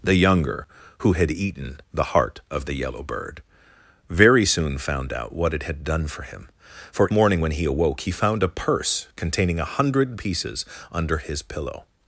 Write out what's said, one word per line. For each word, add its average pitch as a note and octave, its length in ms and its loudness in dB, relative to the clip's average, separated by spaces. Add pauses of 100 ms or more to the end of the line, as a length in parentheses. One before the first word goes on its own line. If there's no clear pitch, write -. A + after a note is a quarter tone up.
The F#2+ 120 4
younger, F2+ 500 4 (340)
who G2+ 140 4
had E2+ 160 2
eaten D#2+ 500 -6 (140)
the - 220 -2
heart - 340 2
of C#2+ 160 -6
the C#2+ 100 -6
Yellow B1+ 280 -6
Bird, - 380 -10 (680)
very G#2+ 360 8
soon D#2 320 0
found C2+ 360 -4
out A#1 200 -8
what D#2+ 200 0
it D2+ 100 -6
had C#2+ 200 -8
done D#2 240 -2
for - 160 -10
him, - 260 -16 (420)
for G2+ 200 2
morning G#2 320 4
when D#2+ 120 0
he D#2+ 120 -2
awoke D2 380 0
he F#2 100 -4
found G#2+ 300 0
a F#2+ 60 2
purse - 680 -4
containing F2 440 -2
a D#2+ 40 -2
hundred C3+ 540 0
pieces - 480 -6 (260)
under D#2+ 260 -2
his D2 240 -6
pillow. - 440 -10 (220)